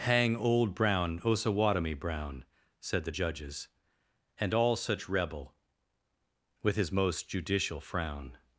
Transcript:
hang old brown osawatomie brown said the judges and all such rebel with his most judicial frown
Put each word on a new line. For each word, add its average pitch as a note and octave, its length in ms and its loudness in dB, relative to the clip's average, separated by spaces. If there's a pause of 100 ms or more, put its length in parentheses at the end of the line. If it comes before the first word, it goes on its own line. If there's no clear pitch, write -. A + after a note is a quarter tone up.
hang A#2+ 340 4
old A#2 380 4
brown F2+ 460 2
osawatomie G#2 720 2
brown D2+ 500 -6 (360)
said - 240 -2
the E2 80 -4
judges D#2 580 -6 (720)
and G#2 140 0
all A#2 240 4
such - 320 -4
rebel D#2+ 460 -2 (1040)
with G#2 160 2
his F2 120 0
most F#2+ 380 0
judicial F#2 540 -2
frown D2 560 -6 (220)